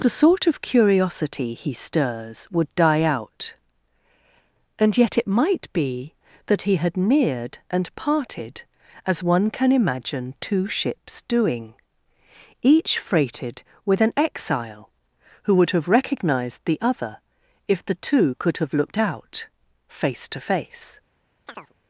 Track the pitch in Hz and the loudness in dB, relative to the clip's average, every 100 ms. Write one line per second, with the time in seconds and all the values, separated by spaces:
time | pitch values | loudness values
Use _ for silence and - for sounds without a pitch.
0 | 254 - 311 370 349 - - 247 208 190 | 0 4 4 6 2 -2 0 4 4 4
1 | 185 - 147 - 120 117 156 120 - 165 | 2 -2 -6 -4 -6 -6 -8 -6 -2 0
2 | 131 113 113 113 - 170 160 - 165 156 | -2 -4 -10 -14 -4 -2 -2 2 2 4
3 | 160 131 110 _ - - _ _ _ _ | 0 -2 -6 _ -14 -14 _ _ _ _
4 | _ _ _ _ _ _ _ - 214 226 | _ _ _ _ _ _ _ 0 2 4
5 | 233 - - 202 330 381 - 175 139 123 | 2 2 0 0 0 -2 -4 -4 -4 -4
6 | 139 _ _ _ - 202 208 185 170 185 | -10 _ _ _ -2 -2 0 0 0 0
7 | 190 294 208 123 120 - _ 180 180 - | 2 2 2 -2 -8 -12 _ -4 -4 -6
8 | - 302 254 - 113 - - _ _ - | -2 -2 -2 -10 -12 -14 -18 _ _ -8
9 | - 175 175 175 214 - 262 262 185 127 | -4 -2 2 2 2 0 2 4 2 -2
10 | - 135 123 - - 196 196 - - - | -6 -6 -8 -10 -4 -2 -2 -4 -4 -6
11 | - - - 240 208 120 113 110 _ _ | -12 -16 -2 0 0 -2 -8 _ _ _
12 | _ _ _ - - _ 254 311 - - | _ _ _ -20 -20 _ 4 4 4 -6
13 | - 170 135 - 123 120 _ _ - 190 | 0 0 0 -4 -10 -12 _ _ -2 2
14 | 220 - 311 - - 131 117 104 107 _ | 2 2 -2 -4 -4 -4 -4 -14 -20 _
15 | _ _ _ _ - 185 175 175 151 226 | _ _ _ _ 2 4 4 2 4 2
16 | - - 170 131 123 - - 156 233 254 | 2 -2 0 0 -2 -6 -4 -2 -2 -2
17 | 113 104 _ _ _ _ - 190 - 180 | -8 -10 _ _ _ _ -2 -2 -2 -6
18 | - 285 151 127 175 - 151 147 143 208 | 0 2 2 2 -2 -2 -2 0 -2 -2
19 | 214 120 _ - - _ _ _ _ - | -2 -4 _ -12 -12 _ _ _ _ -4
20 | 151 127 - - - 185 - - - - | -4 -4 -10 -10 -2 -4 -4 -16 -20 -20
21 | _ _ _ _ - 220 151 _ | _ _ _ _ -20 -18 -20 _